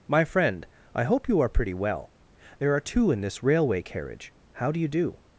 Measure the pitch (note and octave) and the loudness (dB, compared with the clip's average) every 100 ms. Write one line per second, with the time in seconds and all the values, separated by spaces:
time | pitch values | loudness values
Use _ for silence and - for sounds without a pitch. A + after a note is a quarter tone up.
0 | - D3+ D#3+ F#3+ D#3 F2+ - - - - | 2 0 2 2 0 -2 -12 -20 -8 -4
1 | A#2+ C4+ - G3 B2 - G#2+ F2+ G#2 D#2+ | 0 0 2 2 2 2 0 -2 -2 -2
2 | - _ _ - - - C#3+ C#3+ - A#3+ | -8 _ _ -20 -20 -4 0 0 0 2
3 | A3 A2+ G2 - B2+ D#3+ C#3+ F#2 - F#2 | 2 2 -2 -2 2 2 2 0 -4 -10
4 | C#2 A1+ - _ _ - B2 E3 D#3+ D#3 | -10 -12 -18 _ _ -6 -4 -2 -2 -2
5 | D3+ D#2 _ | -4 -6 _